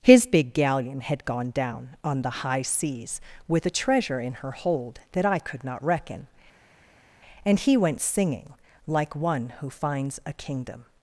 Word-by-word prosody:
His 250 Hz, -1 st, +12 dB
big 155 Hz, -, +3 dB
galleon 135 Hz, -2 st, +1 dB
had 135 Hz, +4 st, -4 dB
gone 120 Hz, +1 st, -3 dB
down 130 Hz, +1 st, -4 dB
on 140 Hz, -5 st, -1 dB
the 125 Hz, -, -1 dB
high 130 Hz, +1 st, -2 dB
seas 125 Hz, -2 st, -1 dB, 0.3 s
with 165 Hz, +1 st, +1 dB
a -, -, +3 dB
treasure 225 Hz, -, +2 dB
in 125 Hz, +1 st, -5 dB
her 135 Hz, +2 st, -9 dB
hold 135 Hz, -, -3 dB
that 185 Hz, +1 st, +1 dB
I 200 Hz, -2 st, +4 dB
could 145 Hz, -4 st, -9 dB
not 130 Hz, 0 st, -7 dB
reckon, 165 Hz, -1 st, -2 dB, 1.2 s
and 200 Hz, -1 st, +5 dB
he 275 Hz, -1 st, +5 dB
went 175 Hz, -, +2 dB
singing 145 Hz, -, 0 dB, 0.3 s
like 150 Hz, -1 st, 0 dB
one 145 Hz, -6 st, -2 dB
who 140 Hz, -, -7 dB
finds 140 Hz, 0 st, -4 dB
a 150 Hz, -, -7 dB
kingdom. 125 Hz, -5 st, -9 dB
140 Hz, 170 wpm, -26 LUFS, 130-165 Hz, 1.2 s, His